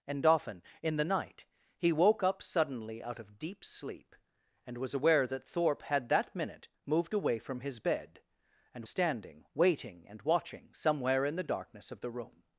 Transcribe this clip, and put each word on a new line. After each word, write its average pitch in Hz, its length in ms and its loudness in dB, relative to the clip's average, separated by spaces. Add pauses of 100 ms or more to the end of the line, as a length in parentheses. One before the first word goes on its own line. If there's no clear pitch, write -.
and 143 180 -4
often 135 360 2 (200)
in 156 160 -2
the 151 80 2
night 160 400 -4 (320)
he 170 160 2
woke 196 300 4
up 190 180 0
suddenly 117 600 -2
out 120 160 -8
of 104 200 -18
deep 180 240 -8
sleep - 520 -4 (500)
and 120 120 -8
was 127 160 -2
aware 143 320 4
that 131 220 -6
Thorpe 170 360 0
had 135 260 0
that 160 260 0
minute 120 320 -6 (180)
moved 165 280 0
away 147 260 2
from 127 220 -8
his 135 180 -6
bed 87 420 -4 (520)
and 117 120 -10
standing 107 600 -2 (100)
waiting 131 520 2
and 104 160 -16
watching - 500 -2
somewhere 135 520 2
in 151 120 -2
the 180 60 -4
darkness 101 480 -4
of 110 100 -10
the 123 100 -6
room. 117 340 -12 (140)